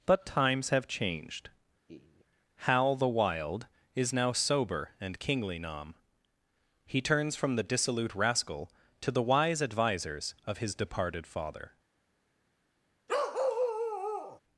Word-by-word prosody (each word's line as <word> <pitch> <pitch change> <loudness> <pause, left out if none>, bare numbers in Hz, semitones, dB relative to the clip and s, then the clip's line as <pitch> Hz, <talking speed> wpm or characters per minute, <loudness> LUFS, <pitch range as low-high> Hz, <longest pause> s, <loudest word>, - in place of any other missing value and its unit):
But 190 +1 +5
times 135 -1 +3
have 135 -1 +3
changed: 85 -8 -4 1.1
Hal 130 +1 +4
the 130 -1 +2
wild 100 -9 0 0.3
is 130 0 +1
now 125 -1 +2
sober 135 +2 +1
and 95 -2 -7
kingly; 105 - -1
nom 80 -1 -9 0.9
he 135 - 0
turns 150 +1 +2
from 140 -4 0
the 110 - +1
dissolute 120 -3 +1
rascal 115 +4 +1 0.3
to - - -1
the 125 - +2
wise 150 +6 +4
advisers 105 - -1
of 105 - -4
his 110 -5 -3
departed - - -4
father. - - -8
125 Hz, 110 wpm, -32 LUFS, 105-135 Hz, 1.1 s, But